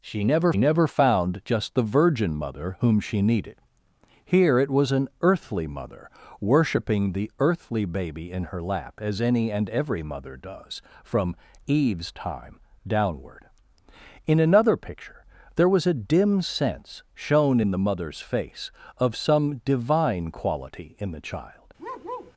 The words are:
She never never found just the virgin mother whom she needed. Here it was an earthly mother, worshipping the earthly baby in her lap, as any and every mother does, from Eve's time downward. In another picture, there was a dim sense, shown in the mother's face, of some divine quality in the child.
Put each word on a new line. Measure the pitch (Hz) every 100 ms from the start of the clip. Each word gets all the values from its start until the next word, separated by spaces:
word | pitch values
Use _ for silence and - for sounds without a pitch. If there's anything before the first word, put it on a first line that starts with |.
She | - 107
never | 104 156 175 104
never | 135 160
found | 160 - 131 104 90 90
just | - 117 -
the | -
virgin | 113 123 175 123 95
mother | 76 71 71 90 95
whom | 120 107
she | - 104
needed. | 101 117 82 - _ _ _ _ _ _
Here | _ 185 175 123
it | 139
was | 135 139
an | 135 135 _
earthly | 175 190 - 95 78
mother, | 69 62 - - - - -
worshipping | 101 147 156 123 - 104 101
the | 92 107 _
earthly | 147 170 - 113
baby | 101 92 85 76 87
in | 92
her | 87 92
lap, | 85 95 - -
as | 107 98
any | 117 120 113
and | 104 104
every | 117 151 92
mother | 76 71 65
does, | 65 95 - - - _ -
from | - 113 90 - - - -
Eve's | 147 135 90 82
time | - - 69 62 - _ _ 98
downward. | 107 101 73 67 - - _ _ _ _ - - - -
In | 156
another | 160 202 226 160
picture, | - - - - - - -
there | - 175
was | 190 180
a |
dim | 156 101 160 208 196
sense, | 175 - 131 71 - - _
shown | - - 151 143 123
in | 104
the | 95
mother's | 101 92 82 -
face, | - 120 80 - - - - -
of | 127 -
some | - 151 147 135 -
divine | 135 120 156 151 95 82
quality | - 95 76 65 - 76 -
in | 101
the | 78
child. | - 82 58 - _ - 381 480 311 494 -